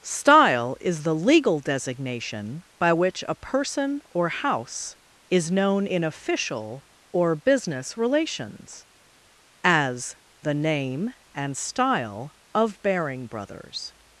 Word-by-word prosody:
Style 250 Hz, -, +6 dB
is 170 Hz, -5 st, -2 dB
the 165 Hz, 0 st, +1 dB
legal 235 Hz, -, +5 dB
designation 125 Hz, -2 st, -6 dB, 0.2 s
by 170 Hz, -1 st, +5 dB
which 180 Hz, +1 st, 0 dB
a 160 Hz, -, -3 dB
person 280 Hz, -, -2 dB
or 175 Hz, -1 st, 0 dB
house 280 Hz, -, -3 dB, 0.3 s
is 180 Hz, -2 st, +2 dB
known 195 Hz, +1 st, +2 dB
in 180 Hz, -4 st, -1 dB
official 140 Hz, -, -4 dB, 0.3 s
or 175 Hz, -3 st, +2 dB
business 170 Hz, -, 0 dB
relations; 290 Hz, +8 st, -3 dB, 0.8 s
as, 140 Hz, -7 st, +3 dB, 0.3 s
the 150 Hz, -, -1 dB
name 150 Hz, -, -2 dB, 0.2 s
and 140 Hz, -1 st, -5 dB
style 145 Hz, -, -2 dB, 0.2 s
of 220 Hz, -2 st, +1 dB
Baring 155 Hz, -11 st, -2 dB
Brothers. 105 Hz, -4 st, -10 dB
165 Hz, 110 wpm, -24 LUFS, 135-215 Hz, 0.8 s, Style